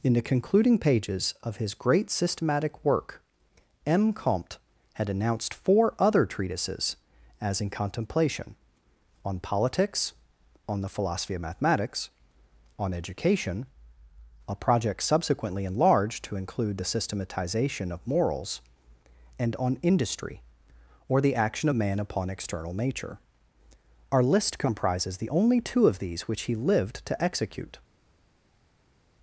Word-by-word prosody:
In 130 - +5
the 120 -1 +1
concluding 205 - +4
pages 105 - +1
of 115 -4 -6
his 105 -1 -4
great 185 - +3
systematic 155 -4 0
work, - - 0 0.6
M. 200 +9 +4
Comte 90 - -2 0.4
had 110 -2 -3
announced 110 +3 -1
four 220 +4 +4
other 205 +1 +6
treatises 95 -3 -3 0.4
as 100 -1 -2
in 105 - -2
contemplation: 115 - -2 0.7
on 95 -2 -4
Politics; 125 - 0 0.5
on 100 -1 -3
the 95 - -5
Philosophy 95 -1 -3
of 90 - -7
Mathematics; 80 +1 0 0.7
on 95 -3 -2
Education, 95 - -1 0.8
a - - -5
project 115 -2 +1
subsequently 130 - +1
enlarged 100 +3 +3
to - - -7
include 100 +1 -4
the 90 -1 -1
systematization 100 0 -2
of 85 0 -10
Morals; - - 0 0.8
and 115 -1 -1
on 130 0 0
Industry, 180 - +1 0.7
or 130 +1 +4
the 140 -1 +3
action 115 +7 +1
of 120 -7 +2
man 100 0 -1
upon 95 -2 -4
external 85 -3 -6
nature. 120 +7 -4 0.9
Our 130 -2 +6
list 200 +11 +3
comprises 90 -3 -1
the 110 +3 -6
only 230 - +5
two 240 -1 +4
of 95 - +1
these 85 -2 -5
which 110 -2 -4
he 120 - -2
lived 110 - +1
to - - -4
execute. - - -3
110 Hz, 125 wpm, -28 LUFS, 95-145 Hz, 0.9 s, other